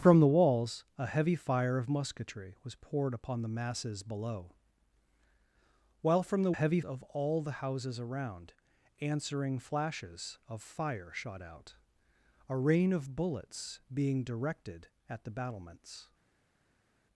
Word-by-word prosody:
From 175 -2 +12
the 155 - +11
walls, 135 -7 +6
a 135 - -2
heavy 155 +7 +3
fire 125 -4 +1
of 125 -2 -2
musketry 115 -9 -4
was 125 -4 -10
poured 140 0 -2
upon 120 +1 -4
the 110 0 -4
masses 120 -3 -4
below; 105 -3 -7 1.5
while 170 +3 +5
from 195 +2 +1
the 185 -2 +4
heavy 165 +1 +3
of 135 -2 -8
all 150 +2 -1
the 150 -2 -6
houses 130 -2 -3
around, 120 -8 -7 0.5
answering 145 -2 -1
flashes 150 - -4
of 110 -1 -10
fire 120 - -5
shot 95 - -7
out, 80 -5 -16 0.7
a 130 - -1
rain 160 +8 +5
of 135 -8 -2
bullets 165 -5 -4
being 135 -2 +1
directed 120 - -6 0.2
at 115 - -10
the 120 - -9
battlements. 105 -8 -9
130 Hz, 135 wpm, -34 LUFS, 115-150 Hz, 1.5 s, From